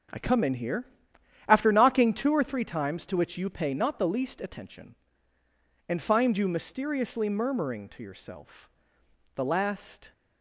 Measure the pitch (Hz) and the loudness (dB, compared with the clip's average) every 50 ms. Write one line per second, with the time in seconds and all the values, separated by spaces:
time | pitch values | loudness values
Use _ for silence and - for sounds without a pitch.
0 | _ _ - - - - 247 240 185 135 131 117 117 113 151 233 254 - _ _ | _ _ -14 -8 0 2 2 2 2 0 0 -2 -4 -4 -4 -6 -6 -10 _ _
1 | _ _ _ _ _ _ _ - - - 214 208 - 220 202 208 233 262 262 262 | _ _ _ _ _ _ _ -6 6 6 6 6 8 6 6 8 6 6 6 4
2 | 240 226 220 - - 285 302 302 269 - - - 226 - 170 160 143 143 160 170 | 4 4 2 2 0 2 2 2 0 0 -2 -6 -6 -4 -4 -2 -2 -2 -4 -6
3 | - - 196 175 175 - - 175 185 196 - - 175 143 131 143 214 285 - - | -6 -2 0 0 0 0 -2 -6 -6 -6 -4 -2 -2 -2 0 0 -2 -2 0 -2
4 | 196 165 190 247 262 - - - - - - - 98 - - - - - - _ | -2 0 0 -2 -4 -6 -6 -12 -12 -10 -10 -14 -14 -14 -16 -20 -20 -20 -20 _
5 | _ _ _ _ _ _ _ _ _ _ _ _ _ _ _ _ _ - 175 170 | _ _ _ _ _ _ _ _ _ _ _ _ _ _ _ _ _ -4 -4 -4
6 | - - 214 226 254 247 214 185 202 185 170 160 - - - 262 269 302 294 269 | 0 2 2 4 4 2 2 2 0 0 0 -2 -4 -6 -8 -8 -6 -4 -2 -2
7 | 247 - - 233 214 208 202 202 233 269 277 233 160 131 120 104 101 98 - - | -4 -4 -2 -4 -2 -2 -2 -2 -2 -2 -2 -2 -4 -4 -4 -8 -10 -14 -14 -14
8 | 117 98 92 - - - 92 80 71 - - - - _ _ _ _ _ _ _ | -14 -14 -14 -16 -16 -14 -14 -16 -16 -20 -20 -20 -20 _ _ _ _ _ _ _
9 | _ _ _ _ _ _ _ - 131 131 160 185 202 202 202 190 - - - - | _ _ _ _ _ _ _ -4 -2 0 0 0 0 -2 -4 -6 -10 -16 -16 -16
10 | - - _ _ _ _ _ _ | -20 -20 _ _ _ _ _ _